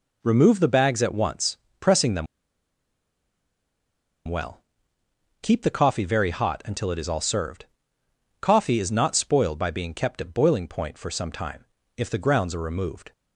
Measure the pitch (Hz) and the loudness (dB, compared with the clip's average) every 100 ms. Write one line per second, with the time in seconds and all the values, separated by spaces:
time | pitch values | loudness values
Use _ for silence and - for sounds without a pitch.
0 | _ _ 117 117 185 202 156 131 139 117 | _ _ 2 6 6 6 4 4 2 2
1 | 117 104 95 - - - _ _ - 190 | -2 0 -2 -2 -6 -6 _ _ 2 2
2 | 131 92 80 _ _ _ _ _ _ _ | 2 -2 -6 _ _ _ _ _ _ _
3 | _ _ _ _ _ _ _ _ _ _ | _ _ _ _ _ _ _ _ _ _
4 | _ _ 82 85 67 - _ _ _ _ | _ _ -6 -6 -6 -12 _ _ _ _
5 | _ _ _ _ - 226 160 - 139 - | _ _ _ _ 0 0 0 2 2 2
6 | 90 110 95 80 107 73 - 98 98 85 | -2 0 0 0 -4 -4 -8 -6 -4 -4
7 | 78 78 - 107 73 - - _ _ _ | -4 -4 -2 -4 -6 -10 -20 _ _ _
8 | _ _ _ _ - 214 - 117 92 107 | _ _ _ _ 2 2 4 -2 0 0
9 | 151 - - 143 95 76 87 85 85 - | 0 -2 0 2 2 0 -4 -4 -8 -4
10 | 127 - 85 120 160 123 85 - 76 - | -6 -4 -6 0 2 2 -4 -6 -6 -8
11 | 87 - 85 - 78 69 _ _ _ - | -10 -8 -8 -8 -10 -10 _ _ _ -8
12 | 120 - 131 139 90 82 82 85 92 - | -6 -2 0 0 0 -4 -4 -4 -6 -8
13 | - _ _ | -18 _ _